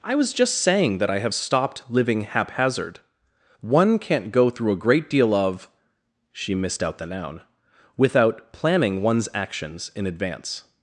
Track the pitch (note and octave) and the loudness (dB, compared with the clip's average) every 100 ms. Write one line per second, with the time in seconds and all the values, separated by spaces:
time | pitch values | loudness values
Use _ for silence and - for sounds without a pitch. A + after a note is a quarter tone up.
0 | - C#4 C4 - B3 - - G3 D3 F#2+ | -2 0 0 2 0 2 2 4 2 2
1 | G2 G2 A2+ - - C3 C3 - - A#2+ | 0 0 -2 -4 0 0 0 -6 -2 0
2 | A#2+ G#2+ G#2 A#2+ G2+ - C3 B2 E2 - | 2 0 0 -2 -2 -2 -2 -2 -10 -12
3 | _ _ _ _ _ _ G#2+ C#3+ G3+ A3+ | _ _ _ _ _ _ 0 4 4 2
4 | - D3 G2 B2 B2 A#2+ A2 G2 G#2+ D3 | 0 -4 0 2 2 2 -2 0 2 2
5 | D3+ C#3 A#2 G2+ F#2+ F#2 - _ _ _ | 2 2 4 2 0 -4 -14 _ _ _
6 | _ _ _ - - F#2+ F#2 - E2+ - | _ _ _ -12 -4 -2 -2 -4 -6 -6
7 | F2 F#2 D#2 E2+ _ _ _ _ _ - | -10 -10 -10 -14 _ _ _ _ _ 0
8 | B2+ C3 A2+ - _ - D#3 F3+ A2+ F#2+ | 2 4 4 0 _ -4 0 2 0 0
9 | G#2 A#2 G#2 G#2 G2 - D2+ E2 - - | 0 0 -2 -6 -6 -8 -10 -12 -12 -6
10 | G2 E2+ F#2+ B1 - - _ _ | -6 -4 -8 -8 -12 -14 _ _